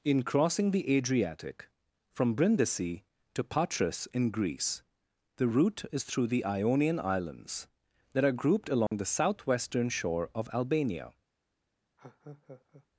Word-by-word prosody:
In 140 -3 +3
crossing 170 - +2
the 175 -8 +2
Adriatic, 125 - -2 0.4
from 120 -3 +1
Brindisi 110 - +2 0.3
to - - -2
Patras - - -1
in 125 -2 +1
Greece, 95 - -2 0.5
the 125 - +2
route 150 - +2
is 140 -3 -3
through 130 -3 0
the 125 +1 0
Ionian 125 - +2
Islands 90 -9 -4 0.4
that 135 +1 +1
are 140 -3 +4
grouped 165 - +2
along 110 -5 +1
the 100 - -4
southwestern 125 - 0
shore 85 -7 -2
of 110 +2 -5
Albania. 125 - -2
125 Hz, 120 wpm, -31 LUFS, 105-140 Hz, 0.5 s, are